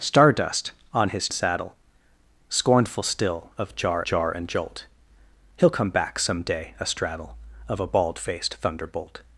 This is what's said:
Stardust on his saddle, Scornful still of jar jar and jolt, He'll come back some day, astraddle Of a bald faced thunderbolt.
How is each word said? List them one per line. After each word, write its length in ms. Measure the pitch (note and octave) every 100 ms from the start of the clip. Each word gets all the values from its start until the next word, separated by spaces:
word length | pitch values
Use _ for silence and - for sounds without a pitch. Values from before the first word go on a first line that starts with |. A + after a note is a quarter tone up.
Stardust 680 | - C#3+ C3+ A2+ E2 - - - _
on 160 | B2 G2+
his 180 | F#2+ -
saddle, 440 | - F#2 F2 F2+ _ _ _ _ _ _ _ _
Scornful 540 | - - B2 A#2 -
still 480 | - - G2 E2+ - -
of 160 | G2+
jar 260 | - F#2 F2
jar 280 | - F2+ E2
and 180 | E2 F2
jolt, 380 | F#2 E2 - - _ _ - - _ _ -
He'll 160 | F3
come 180 | - G#2
back 300 | F2+ E2 -
some 240 | - F2
day, 320 | F2 E2 D#2+ -
astraddle 540 | G2 - E2+ E2 D#2 - - - -
Of 120 | G2+
a 80 | F2+
bald 320 | G2+ E2+ E2
faced 340 | - E2+ - -
thunderbolt. 600 | F#2 D#2+ D#2+ E2+ D#2 - -